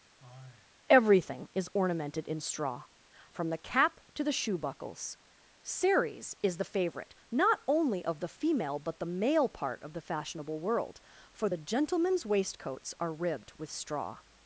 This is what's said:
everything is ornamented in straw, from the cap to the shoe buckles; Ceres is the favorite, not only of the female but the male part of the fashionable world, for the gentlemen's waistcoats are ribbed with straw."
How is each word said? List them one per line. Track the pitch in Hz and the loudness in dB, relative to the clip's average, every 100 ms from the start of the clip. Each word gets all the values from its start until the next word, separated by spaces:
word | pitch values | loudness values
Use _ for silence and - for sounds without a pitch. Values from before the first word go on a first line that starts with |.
| _ - 127 131 131 - - _ - | _ -20 -20 -18 -18 -20 -20 _ 8
everything | 269 220 190 - 127 - | 8 10 6 6 -10 -6
is | 190 180 | -6 -2
ornamented | 208 185 170 147 156 - | 0 2 0 -2 -4 -4
in | 156 | -6
straw, | - - 143 123 - _ _ - - | -4 -4 -4 -4 -12 _ _ -20 -14
from | - 165 | -4 -4
the | 160 | -4
cap | - 254 311 - - | -2 2 2 0 -14
to | - | -4
the | 294 | -2
shoe | - - 180 | 0 -2 -2
buckles; | 139 - 127 - - - - _ - - | -4 -6 -10 -10 -12 -14 -20 _ -20 -18
Ceres | - - 370 370 160 180 220 - | -10 0 4 4 2 -4 -14 -2
is | 190 170 | -2 -2
the | |
favorite, | 196 196 175 143 - - - | -4 0 -2 -2 -12 -18 -4
not | 240 403 - - | 2 2 2 2
only | 311 302 185 | 2 2 0
of | - 151 | -2 -4
the | 170 | -6
female | - 311 285 147 147 | -2 0 2 0 -4
but | 151 - | -6 -6
the | |
male | 170 180 233 320 254 | -4 0 2 2 2
part | - 135 120 | -2 -6 -6
of | 156 | -10
the | 156 | -12
fashionable | - 156 156 160 147 156 | -6 -6 -6 -10 -6 -4
world, | 175 233 - - - - - | -2 -2 -2 -10 -20 -20 -20
for | - 208 | -4 -2
the | 175 | -2
gentlemen's | 151 233 302 349 349 370 | -2 0 0 2 2 0
waistcoats | 208 202 190 - - 131 - - | 2 0 0 -6 -8 -8 -10 -6
are | 170 | -6
ribbed | 156 175 139 - - | -2 -2 -2 -8 -12
with | 156 | -10
straw." | - - 147 95 - - - | -10 -6 -4 -4 -8 -18 -20